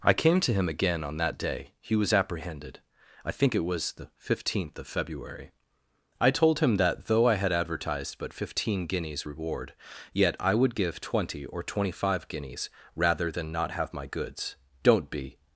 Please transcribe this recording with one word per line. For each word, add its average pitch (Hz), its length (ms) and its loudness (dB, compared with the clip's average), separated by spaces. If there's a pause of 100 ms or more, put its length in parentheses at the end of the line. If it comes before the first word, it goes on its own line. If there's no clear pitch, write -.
I 98 100 8
came 170 280 4
to - 120 0
him 98 140 2
again 85 360 0
on 76 140 -4
that 78 200 -2
day 69 420 -4
he - 160 -2
was 104 180 2
apprehended 80 680 -2 (440)
(I 78 80 -4
think 131 220 0
it 92 100 0
was 87 280 -2
the - 260 -14
fifteenth - 640 -4
of - 80 -12
February). 73 640 -6 (680)
I 131 120 4
told 160 260 4
him 120 200 4
that 87 280 0
though 113 220 4
I 113 80 4
had 92 160 0
advertised 80 680 -2
but 73 160 -8
fifteen 98 540 -4
guineas 80 400 -4
reward, 73 480 -6 (400)
yet 95 260 4
I 95 160 2
would 120 220 4
give 90 240 -2
twenty 85 460 -2
or 85 180 -6
twenty 101 260 0
five 95 380 -2
guineas, 71 420 -8 (240)
rather 82 380 2
than 80 200 -4
not 82 200 -2
have 82 200 -2
my 69 140 -6
goods. - 500 -6 (280)
Don't 104 260 6
be 67 300 -6 (160)